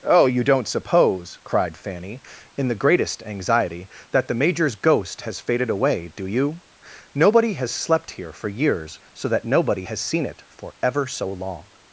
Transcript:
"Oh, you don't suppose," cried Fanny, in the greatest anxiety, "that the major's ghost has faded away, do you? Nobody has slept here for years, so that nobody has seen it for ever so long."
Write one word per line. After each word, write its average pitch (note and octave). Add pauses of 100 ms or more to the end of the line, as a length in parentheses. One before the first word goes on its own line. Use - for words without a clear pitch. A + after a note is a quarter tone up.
"Oh, D#3
you B2
don't C3
suppose," G#2+
cried F#2
Fanny, F#2+ (340)
in C3+
the A#2+
greatest C3
anxiety, G2 (220)
"that C3
the B2+
major's C#3+
ghost C3
has -
faded A#2+
away, G2+
do G2
you? C#3 (520)
Nobody G#3
has B2+
slept -
here E2+
for -
years, G2+ (140)
so -
that A2
nobody A#2
has G#2
seen E3
it D#2
for -
ever B2+
so G#2
long." F#2 (260)